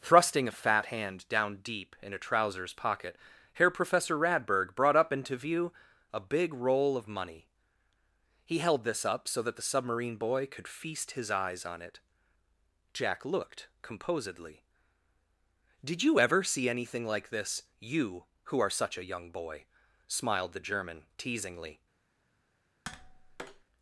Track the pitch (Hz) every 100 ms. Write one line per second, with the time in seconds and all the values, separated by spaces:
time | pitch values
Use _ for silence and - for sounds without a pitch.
0 | - 170 - 147 123 - 113 107 - 117
1 | 101 95 - 110 104 101 101 107 90 -
2 | 101 98 - 113 107 92 90 - 117 101
3 | 87 - - - _ - 175 175 180 175
4 | - 156 165 165 110 98 92 - 139 151
5 | 160 135 131 127 143 165 175 - - _
6 | _ 110 95 147 175 139 123 135 143 131
7 | 107 101 87 80 _ _ _ _ _ _
8 | _ _ _ _ - 165 175 143 113 104
9 | 107 113 - 127 117 - - 139 123 117
10 | 120 110 113 131 135 - - - 160 156
11 | - - 107 98 92 90 87 85 87 -
12 | _ _ _ _ _ _ _ _ _ -
13 | 117 90 135 180 - - - _ - 107
14 | - 165 101 87 80 76 _ _ _ _
15 | _ _ _ _ _ _ _ _ 131 170
16 | 285 262 120 180 185 - 123 120 120 120
17 | 113 107 - 110 98 - - _ 110 160
18 | 113 87 - _ - 135 101 - 113 -
19 | 92 90 87 85 82 76 _ _ _ _
20 | _ - 123 98 90 92 87 101 87 80
21 | - - 127 117 95 87 80 76 _ _
22 | _ _ _ _ _ _ _ _ - -
23 | - - - - - - _ _